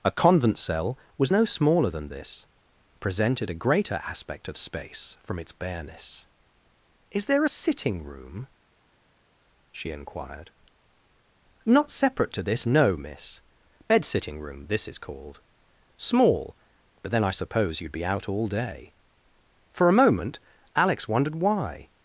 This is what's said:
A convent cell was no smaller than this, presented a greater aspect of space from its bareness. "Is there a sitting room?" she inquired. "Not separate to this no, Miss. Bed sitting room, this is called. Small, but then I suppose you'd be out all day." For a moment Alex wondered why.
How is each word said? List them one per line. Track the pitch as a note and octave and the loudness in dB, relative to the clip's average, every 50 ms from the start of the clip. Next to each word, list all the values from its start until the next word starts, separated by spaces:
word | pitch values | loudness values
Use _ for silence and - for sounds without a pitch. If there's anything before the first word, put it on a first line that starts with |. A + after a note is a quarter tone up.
| - | 0
A | - | 0
convent | - - - E3 F#3 D#3+ A#2+ A2 G2 | 0 6 6 6 8 8 6 4 2
cell | - - - E2 D#2+ E2 G#2 C3 - - _ _ - | 2 -2 -2 -2 -2 -2 -4 -4 -6 -14 _ _ 0
was | C3+ C3+ | 2 2
no | F#3 G#3 | 4 2
smaller | A3+ G#3+ - - D3 D3 E3 F3 C3+ F#2+ | 2 0 0 2 2 4 4 4 2 0
than | - D#2 D2+ | -2 -6 -8
this, | C#2+ C#2+ C2+ - - - - - _ _ _ _ _ _ _ _ _ _ _ | -8 -10 -12 -12 -12 -12 -14 -14 _ _ _ _ _ _ _ _ _ _ _
presented | - G2+ F2+ G2+ G#2+ A#2 C3 - A2 F2+ | -4 -4 0 2 2 2 2 0 -2 -4
a | E2+ E2 - | -6 -2 0
greater | A#2+ D3+ G3 G3 - G2+ D#2+ - | 2 2 2 2 0 -4 -4 -4
aspect | G2 F2+ - - - D2 - - | -8 -10 -10 -10 -10 -12 -10 -10
of | - D2+ | -10 -8
space | - - - - D#2+ C#2 C#2 - - - - - _ | -8 -8 -6 -8 -10 -10 -10 -12 -14 -12 -14 -14 _
from | _ - F#2 F2 | _ -8 -8 -8
its | E2 - | -8 -12
bareness. | - _ F2 F#2 F2+ E2+ D#2 C2+ - - - - - - - _ _ _ _ _ _ _ _ _ _ _ _ _ _ _ _ _ | -12 _ -8 -6 -6 -8 -10 -12 -14 -14 -16 -16 -16 -16 -20 _ _ _ _ _ _ _ _ _ _ _ _ _ _ _ _ _
"Is | - G3+ G#3 | -4 -4 0
there | - C#4 C#4+ D#4 | 2 2 2 2
a | C#4+ | 2
sitting | - - - - - - - B2+ G2 E2+ | 0 2 0 0 0 0 -2 -4 -4 -4
room?" | D2+ C#2 C#2 C2+ C2 C2 D#2 G#2 C3 _ _ _ _ _ _ _ _ _ _ _ _ _ _ _ _ _ _ _ _ _ _ _ _ _ | -8 -12 -14 -14 -14 -12 -12 -12 -12 _ _ _ _ _ _ _ _ _ _ _ _ _ _ _ _ _ _ _ _ _ _ _ _ _
she | - - - E2 | -16 -10 -8 -8
inquired. | D#2 D2 C#2+ - - D#2+ C#2 C2 C#2+ D2+ D#2 - _ _ _ _ _ _ _ _ _ _ _ _ _ _ _ _ _ _ _ _ _ _ _ | -8 -10 -12 -12 -10 -10 -10 -10 -14 -16 -16 -20 _ _ _ _ _ _ _ _ _ _ _ _ _ _ _ _ _ _ _ _ _ _ _
"Not | G#3+ A#3+ C#4+ D4+ - | 4 4 4 4 2
separate | - - C4+ C4 - - - - - | 0 2 2 2 2 0 -2 -2 -2
to | - F2 | -6 -2
this | G2 G#2+ - - | -2 -2 0 0
no, | A#2 B2 D#3 C#3+ G#2 F2+ | 2 4 6 6 4 2
Miss. | C#2+ C#2 D2+ C#2 - - - - - _ _ _ _ _ _ _ _ _ - | 0 -6 -12 -14 -14 -16 -16 -16 -18 _ _ _ _ _ _ _ _ _ 2
Bed | E3 F3+ - | 2 2 4
sitting | - - G2 - - D2+ D2+ | 2 -2 -2 -2 -4 -8 -10
room, | D2+ D2 C#2 C#2 C#2+ | -10 -10 -12 -12 -4
this | D2+ G#2 G#2+ - | -2 -2 -2 -2
is | - - | -4 -6
called. | - - - C#2+ C2+ C#2 D2 C#2 - _ _ _ _ _ _ _ _ _ _ _ | -12 -12 -12 -12 -12 -12 -16 -16 -18 _ _ _ _ _ _ _ _ _ _ _
Small, | - - - A#3 B3 C4 F3+ A2 D2+ C2+ - - _ _ _ _ _ _ _ _ _ | -6 -4 0 4 6 6 6 4 2 -2 -10 -14 _ _ _ _ _ _ _ _ _
but | - F2+ | -6 -2
then | A2 A2+ G#2 | 0 2 2
I | F#2+ | 2
suppose | - - F2+ - - A2+ G#2+ F2 D#2+ - | 0 -2 -4 -2 0 0 0 0 -2 -6
you'd | F2 D2+ | -8 -8
be | D2 D#2+ E2+ | -6 -4 -2
out | F2+ G2 G2 - - | -2 -2 -2 -2 -4
all | G2 G#2 A2+ | -4 -2 -2
day." | G2+ G2 G#2+ B2 A2 D#2+ C2+ - - _ _ _ _ _ _ _ _ _ _ _ _ _ _ _ _ _ | -2 -2 -4 -4 -6 -8 -12 -16 -20 _ _ _ _ _ _ _ _ _ _ _ _ _ _ _ _ _
For | - F3+ F3 | 4 4 6
a | F#3 A#3 C4+ | 8 8 6
moment | A#3 A#2+ F2 E2 A#2 - - _ _ _ _ _ _ _ | 6 4 2 -2 -6 -10 -12 _ _ _ _ _ _ _
Alex | D3+ E3+ F#3+ D3 - - | 2 2 2 2 -2 -2
wondered | - G#2+ A#2+ C#3+ D3+ D#3 | 0 2 2 2 0 -2
why. | D#3+ F3 G3+ G#3+ G3+ C3+ E2+ C#2 C2+ C#2 _ _ _ | 0 0 0 0 0 -2 -6 -6 -10 -16 _ _ _